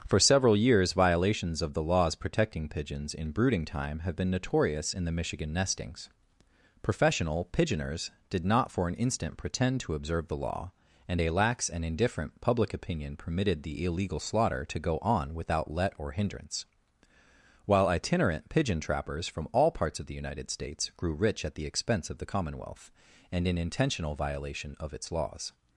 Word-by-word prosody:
For -, -, +5 dB
several 130 Hz, -6 st, +9 dB
years 100 Hz, -6 st, +6 dB
violations 90 Hz, -1 st, +3 dB
of 80 Hz, -4 st, -3 dB
the 80 Hz, -, -1 dB
laws 85 Hz, 0 st, +3 dB
protecting 95 Hz, -1 st, -1 dB
pigeons 75 Hz, -1 st, -6 dB
in 80 Hz, 0 st, -6 dB
brooding 105 Hz, -, +3 dB
time 75 Hz, +1 st, -5 dB
have 90 Hz, 0 st, -4 dB
been 95 Hz, +2 st, 0 dB
notorious 90 Hz, -, +1 dB
in 95 Hz, -3 st, -4 dB
the 85 Hz, -, -2 dB
Michigan 80 Hz, -2 st, -4 dB
nestings. 95 Hz, +2 st, -2 dB, 0.7 s
Professional 85 Hz, +1 st, +2 dB
"pigeoners" 80 Hz, -, -1 dB, 0.2 s
did 95 Hz, -, -1 dB
not 115 Hz, +7 st, +3 dB
for 90 Hz, -2 st, -1 dB
an 90 Hz, -, -3 dB
instant 120 Hz, +1 st, -1 dB
pretend 130 Hz, 0 st, 0 dB
to 80 Hz, -, -4 dB
observe 80 Hz, +1 st, -3 dB
the 75 Hz, -, -4 dB
law, 85 Hz, +5 st, -5 dB, 0.4 s
and 90 Hz, -1 st, 0 dB
a 80 Hz, -1 st, +2 dB
lax 115 Hz, +8 st, +3 dB
and 85 Hz, -1 st, -5 dB
indifferent 80 Hz, -1 st, -1 dB
public -, -, +2 dB
opinion 75 Hz, -3 st, -7 dB
permitted 85 Hz, -1 st, -1 dB
the 80 Hz, +2 st, -6 dB
illegal 90 Hz, -3 st, -2 dB
slaughter -, -, +1 dB
to -, -, -6 dB
go -, -, -1 dB
on 75 Hz, +4 st, +1 dB
without 80 Hz, -2 st, -2 dB
let 90 Hz, +2 st, -1 dB
or 70 Hz, -1 st, -7 dB
hindrance, 100 Hz, +3 st, -4 dB, 1.0 s
while 100 Hz, -1 st, +6 dB
itinerant 165 Hz, -, +1 dB
pigeon 115 Hz, -, +2 dB
trappers 75 Hz, -, -3 dB
from -, -, -7 dB
all -, -, +6 dB
parts -, -, -3 dB
of -, -, -9 dB
the 70 Hz, -, -11 dB
United 70 Hz, 0 st, -8 dB
States, -, -, -3 dB
grew 85 Hz, -3 st, -3 dB
rich 75 Hz, -, +1 dB
at -, -, -6 dB
the 75 Hz, -, -6 dB
expense 70 Hz, -, -1 dB
of -, -, -10 dB
the -, -, -7 dB
commonwealth, 75 Hz, -10 st, -6 dB, 0.4 s
and 90 Hz, 0 st, -1 dB
in 90 Hz, -1 st, +2 dB
intentional 85 Hz, -, -1 dB
violation 70 Hz, 0 st, -5 dB
of -, -, -8 dB
its -, -, -8 dB
laws. -, -, -4 dB
85 Hz, 175 wpm, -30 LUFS, 75-95 Hz, 1.0 s, several